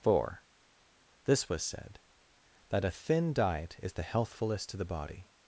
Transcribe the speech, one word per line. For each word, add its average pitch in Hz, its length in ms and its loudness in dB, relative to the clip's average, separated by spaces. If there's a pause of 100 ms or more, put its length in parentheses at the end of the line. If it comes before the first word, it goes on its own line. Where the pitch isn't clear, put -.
Four, 76 440 2 (800)
This - 240 4
was 82 160 -2
said, - 340 -10 (720)
that 101 160 2
a 95 60 2
thin 165 420 0
diet 87 500 0
is 90 120 -6
the 87 100 -4
healthfulest 110 640 -2
to - 80 -10
the 95 80 -4
body. 87 440 -8 (180)